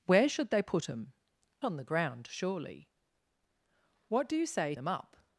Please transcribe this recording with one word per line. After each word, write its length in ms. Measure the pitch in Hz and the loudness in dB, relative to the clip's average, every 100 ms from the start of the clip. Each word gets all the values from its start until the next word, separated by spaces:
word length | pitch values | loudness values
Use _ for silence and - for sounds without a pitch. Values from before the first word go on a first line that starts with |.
'Where 220 | - 185 285 | 8 6 6
should 220 | - 262 | 2 0
they 120 | 214 | 0
put 280 | 190 175 - | 2 -2 -2
'em?' 240 | 120 110 _ _ _ _ _ | -8 -10 _ _ _ _ _
'On 140 | 262 147 | -6 -6
the 60 | |
ground 440 | 131 160 160 120 117 | -2 0 0 -6 -12
surely. 580 | - 185 185 139 71 - _ _ _ _ _ _ _ _ _ _ _ _ | -6 -4 -4 -8 -14 -20 _ _ _ _ _ _ _ _ _ _ _ _
What 180 | 226 285 | -2 0
do 80 | |
you 100 | 311 | -2
say 300 | 330 - 151 | -2 -2 -2
them 120 | 139 147 | -4 -4
up? 300 | 175 - - _ | -6 -8 -20 _